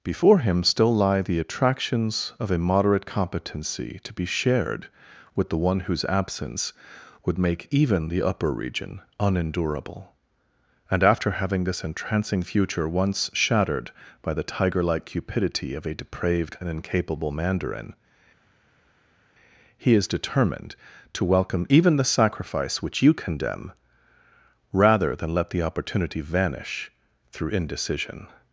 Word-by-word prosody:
Before 215 - +6
him 90 - +1
still 115 +6 +5
lie 100 -2 +3
the 90 -2 -2
attractions 115 +3 0
of 110 -3 -4
a 90 - +2
moderate 100 +3 +3
competency 75 -9 -5
to - - -11
be 90 - -4
shared 125 +6 0 0.5
with - - 0
the 80 - -1
one 90 +3 +1
whose 90 -2 -2
absence 95 0 -2 0.5
would - - -1
make 85 -2 -1
even 120 - +2
the 85 +3 -1
Upper - - 0
Region 65 0 -6 0.2
unendurable, 85 -6 -2 0.8
and - - +2
after - - +5
having 95 -1 -1
this 90 -1 -3
entrancing 100 +4 -2
future 90 -4 -1
once 95 +3 0
shattered - - +2 0.3
by - - -2
the - - -3
tiger 90 -1 0
like 85 -2 -1
cupidity - - -3
of - - -10
a - - -3
depraved 85 -2 -3
and 90 - -8
incapable 80 -1 -3
Mandarin, 85 +5 -4 1.8
he 120 - +4
is 105 -3 +3
determined - - -1 0.4
to - - -1
welcome 95 -1 +2
even 155 +2 +7
the 135 - +3
sacrifice 110 -4 +1
which - - -4
you 145 +3 +9
condemn 85 - -6 1.0
rather 105 +1 +5
than 80 0 -5
let 85 -1 0
the 90 - -1
opportunity 80 0 -3
vanish 90 +5 -2 0.4
through 80 - -5
indecision." 85 -8 -4
95 Hz, 130 wpm, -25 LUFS, 85-105 Hz, 1.8 s, you